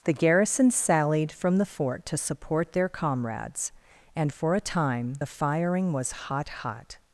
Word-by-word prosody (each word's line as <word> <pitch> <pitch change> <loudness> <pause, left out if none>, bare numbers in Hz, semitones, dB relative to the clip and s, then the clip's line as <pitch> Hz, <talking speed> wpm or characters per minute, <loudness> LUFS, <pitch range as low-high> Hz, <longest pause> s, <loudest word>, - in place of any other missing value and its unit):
The 165 - +2
garrison 195 - +5
sallied 155 -6 +3
from 185 +2 +1
the 205 - +3
fort 145 -2 -5
to 155 - -3
support 160 +3 -2
their 185 +1 +1
comrades, 120 - -3 0.4
and 155 -3 0
for 160 +4 -1
a 200 - +3
time 130 -10 -2
the 145 - -4
firing 170 +6 0
was 130 -3 -2 0.2
hot 140 +2 -4
hot. - - -9
155 Hz, 160 wpm, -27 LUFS, 140-175 Hz, 0.4 s, garrison